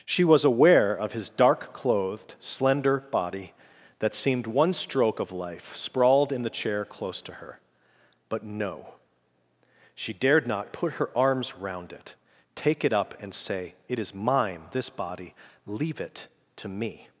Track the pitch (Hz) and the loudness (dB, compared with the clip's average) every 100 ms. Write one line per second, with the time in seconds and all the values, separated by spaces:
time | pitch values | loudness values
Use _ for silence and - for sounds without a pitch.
0 | - - 175 156 147 117 160 156 101 92 | -2 2 6 8 6 8 8 8 4 0
1 | 104 113 98 - 127 165 - - 131 104 | -4 -4 -6 4 4 4 -4 -6 0 0
2 | 95 107 - - - - 135 139 135 135 | 0 -6 -14 -12 -10 0 2 2 2 0
3 | - 104 90 95 92 _ - - - _ | -2 -2 -2 -8 -12 _ -20 -20 -20 _
4 | 107 - 143 127 113 117 165 175 - 139 | -2 0 0 0 0 2 2 0 -4 2
5 | 113 - 98 90 90 87 - - - 131 | 2 0 -6 -6 -8 -10 -14 -12 -6 2
6 | 123 135 143 131 117 - 113 104 104 - | 4 6 2 -2 -4 -4 -4 -4 -6 -8
7 | 98 90 - 85 69 - _ _ _ _ | -8 -8 -14 -16 -16 -18 _ _ _ _
8 | _ _ _ 107 104 104 101 78 - - | _ _ _ -8 -6 -6 -6 -6 -16 -20
9 | _ _ _ _ _ _ _ _ _ - | _ _ _ _ _ _ _ _ _ -10
10 | - 98 131 151 120 101 104 - 170 - | -10 0 4 4 2 -4 -6 -4 -4 -2
11 | 147 - 131 131 120 90 95 92 90 - | -2 2 2 2 -4 -8 -8 -8 -12 -16
12 | - - _ _ _ - 147 160 143 107 | -18 -20 _ _ _ -2 -2 0 0 0
13 | 92 - 101 - - 95 90 - - 123 | -2 -8 -12 -10 -6 -6 -8 -14 -8 -6
14 | 101 98 113 135 107 85 87 131 - - | -6 -4 0 0 0 -6 -8 -6 -6 -8
15 | 90 90 87 - - _ - 107 160 - | -8 -8 -14 -18 -20 _ -12 -6 -6 -6
16 | 85 - - _ _ - 101 98 113 - | -10 -12 -18 _ _ -14 -10 -6 -8 -8
17 | - _ | -20 _